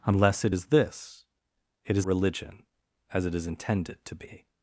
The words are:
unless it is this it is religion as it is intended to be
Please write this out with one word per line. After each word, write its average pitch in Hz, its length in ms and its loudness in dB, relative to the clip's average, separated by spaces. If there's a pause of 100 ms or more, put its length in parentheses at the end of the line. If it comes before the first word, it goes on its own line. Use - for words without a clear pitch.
unless 101 400 4
it 95 120 2
is 90 140 -4
this - 580 0 (600)
it 101 120 0
is 98 100 0
religion 95 580 -2 (480)
as 92 140 0
it 85 80 -2
is 85 120 -2
intended 87 600 -4
to - 100 -12
be - 300 -20 (160)